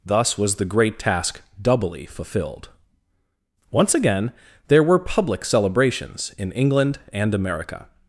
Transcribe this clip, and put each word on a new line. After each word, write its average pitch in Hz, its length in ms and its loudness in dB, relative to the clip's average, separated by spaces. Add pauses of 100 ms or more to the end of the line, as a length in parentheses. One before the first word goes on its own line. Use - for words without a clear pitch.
Thus 107 340 0
was 101 180 0
the 101 100 -2
great 107 320 0
task - 440 -4 (200)
doubly 98 440 0
fulfilled. - 640 -8 (1000)
Once 180 240 2
again 120 380 0 (360)
there 151 160 6
were 175 140 6
public 180 480 -2
celebrations 110 920 0
in 95 160 -6
England 139 440 2 (140)
and 104 220 0
America. 92 560 -6 (180)